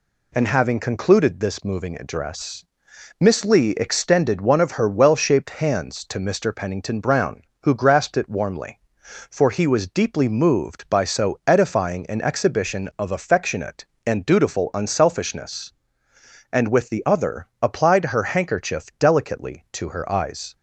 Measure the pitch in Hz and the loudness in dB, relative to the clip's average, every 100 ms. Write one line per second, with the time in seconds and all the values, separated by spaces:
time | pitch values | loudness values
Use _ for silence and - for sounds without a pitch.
0 | _ _ _ 123 113 135 120 117 - 117 | _ _ _ -2 2 2 2 -2 -4 -4
1 | - 208 139 90 104 - 98 92 87 82 | 4 6 6 0 -4 -4 -6 -4 -6 -10
2 | 69 82 73 - - - _ _ _ - | -8 -6 -6 -10 -14 -16 _ _ _ -20
3 | - _ 196 - 202 208 113 - - - | -20 _ 4 4 4 4 4 0 -2 -4
4 | - 175 147 92 101 151 170 - 110 101 | 2 2 2 0 2 2 2 0 -2 4
5 | 139 156 - 139 - - 156 110 65 - | 4 4 2 0 0 -4 -2 -2 -4 -14
6 | - 101 95 92 113 - 101 95 - 110 | -10 -6 -6 -4 -6 -6 -8 -6 -6 -4
7 | 117 135 82 50 _ _ 151 120 135 147 | 0 0 0 -6 _ _ -2 4 4 4
8 | - 131 - 98 101 87 57 - _ _ | 2 -4 -2 -2 -2 -4 -10 -14 _ _
9 | - - - - 135 143 160 120 95 - | -20 -20 -20 2 2 4 2 2 0 -2
10 | 220 156 127 107 170 113 64 - - 101 | -2 0 0 2 2 2 -2 -12 -2 0
11 | 95 - 101 - - 185 190 110 90 90 | 0 -2 -2 0 2 4 4 0 -2 -6
12 | - 107 147 - 190 113 95 98 98 - | -6 -4 -4 -2 -2 0 -4 -6 -8 -8
13 | 98 92 - 175 - 104 62 - - _ | -6 -6 0 0 0 -6 -8 -12 -20 _
14 | - 107 90 196 135 - 87 101 101 - | -4 -2 2 2 2 0 -4 -4 -4 2
15 | 165 165 90 82 - - - _ _ _ | 2 2 -8 -10 -12 -14 -16 _ _ _
16 | _ _ _ - _ 127 113 131 - 107 | _ _ _ -20 _ -2 2 0 0 -4
17 | - 196 95 57 - _ 117 - 160 190 | 0 0 -2 -6 -16 _ -4 2 2 2
18 | 165 120 98 180 180 101 - 78 - _ | 2 -2 -2 -4 -2 -6 -4 -8 -8 _
19 | 147 160 - - 65 65 _ - 85 87 | 4 4 0 -8 -8 -12 _ -10 -8 -8
20 | - 95 73 73 - _ | -4 -2 -4 -8 -16 _